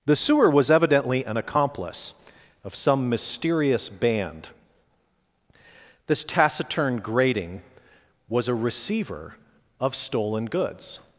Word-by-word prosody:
The 150 +1 +5
sewer 295 - +5
was 145 0 +4
evidently 140 -5 +4
an 110 -1 -5
accomplice 145 +5 -3 0.5
of - - -13
some 135 -3 +1
mysterious 125 +4 0
band. 100 -6 -3 1.6
This 155 0 +1
taciturn 155 -4 +1
grating 105 -4 -1 0.7
was 120 +1 -1
a 125 - +1
receiver 120 - -3 0.4
of 135 +1 -1
stolen 110 -4 -3
goods. 110 - -5
130 Hz, 100 wpm, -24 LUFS, 115-150 Hz, 1.6 s, The